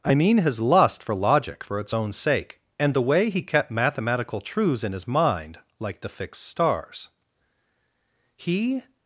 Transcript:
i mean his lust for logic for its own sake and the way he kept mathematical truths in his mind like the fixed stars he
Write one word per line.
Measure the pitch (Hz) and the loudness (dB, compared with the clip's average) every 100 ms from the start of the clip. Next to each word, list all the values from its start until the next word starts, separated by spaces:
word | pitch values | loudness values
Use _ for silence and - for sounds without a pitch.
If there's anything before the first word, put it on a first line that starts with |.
i | - | 4
mean | 139 175 233 | 4 6 4
his | 160 110 | 2 0
lust | 117 185 123 - | 4 6 4 2
for | - | -4
logic | 101 101 147 120 73 | 0 4 2 0 -12
for | - 101 | -8 -6
its | 104 | -2
own | 117 107 | -4 -2
sake | 98 156 123 78 - _ - | -2 0 0 -2 -20 _ -2
and | 147 | 0
the | 135 | 2
way | 123 160 226 | 2 2 2
he | 185 | -2
kept | - 151 - | 0 -2 0
mathematical | 113 127 135 113 123 120 107 | 0 0 0 -2 -2 -4 -8
truths | - - 208 120 | -6 -2 0 0
in | 92 | -2
his | 92 - | -6 -2
mind | 139 160 90 78 80 _ _ | 0 2 0 -8 -18 _ _
like | 107 92 | -10 -8
the | - | -12
fixed | - 92 - | -10 -10 -8
stars | - - 165 90 - - - _ _ _ _ _ _ _ _ _ _ _ _ | -8 0 0 0 -6 -16 -18 _ _ _ _ _ _ _ _ _ _ _ _
he | _ - 185 233 262 _ _ | _ -4 -2 0 -4 _ _